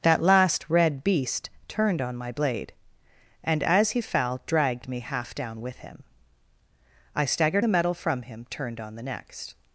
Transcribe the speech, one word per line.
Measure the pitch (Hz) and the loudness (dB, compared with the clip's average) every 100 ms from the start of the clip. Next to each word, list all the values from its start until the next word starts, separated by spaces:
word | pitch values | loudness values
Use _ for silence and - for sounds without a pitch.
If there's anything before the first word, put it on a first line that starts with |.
That | 170 156 | 4 4
last | 170 190 185 - - | 6 6 4 0 2
red | 170 165 139 | 4 4 2
beast | 196 175 127 - - - - | 0 0 0 -6 -10 -18 -8
turned | - 214 170 | 0 0 0
on | 127 | -2
my | 123 123 | -4 -6
blade, | 120 147 113 67 - - _ _ _ _ _ | -2 0 0 -6 -14 -20 _ _ _ _ _
and | - 156 | -2 0
as | 151 185 214 | 4 4 4
he | 247 | 0
fell | - 156 123 127 | 0 -2 0 -4
dragged | - 160 139 123 131 | 0 0 2 -2 -6
me | 123 | -8
half | 117 131 120 | -4 -6 -6
down | - 120 113 | -6 -6 -6
with | 120 123 | -10 -10
him. | - - - _ _ _ _ _ _ _ _ _ _ | -16 -16 -20 _ _ _ _ _ _ _ _ _ _
I | - | -2
staggered | 143 - 156 190 | -2 2 2 4
the | 226 | 2
metal | 180 175 | 2 2
from | 175 170 127 | 0 -2 -2
him | 117 117 120 | -4 -12 -12
turned | - 127 113 | -6 -6 -6
on | 107 110 | -8 -8
the | |
next. | 131 107 - - - - _ | -8 -8 -10 -16 -16 -16 _